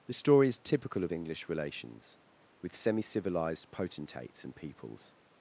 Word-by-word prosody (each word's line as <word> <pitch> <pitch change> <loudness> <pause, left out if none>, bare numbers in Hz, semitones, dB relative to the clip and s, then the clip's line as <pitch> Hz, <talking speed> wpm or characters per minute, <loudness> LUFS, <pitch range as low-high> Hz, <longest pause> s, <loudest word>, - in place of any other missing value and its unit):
The 125 - -5
story 140 +1 +7
is 120 - 0
typical 100 - 0
of 85 - -3
English 80 -2 -6
relations 75 -7 -7 0.4
with - - -9
semi 110 -1 +2
civilized 90 -7 -2
potentates 65 -6 -7
and 65 - -12
peoples. - - -14
85 Hz, 145 wpm, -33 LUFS, 75-110 Hz, 0.4 s, story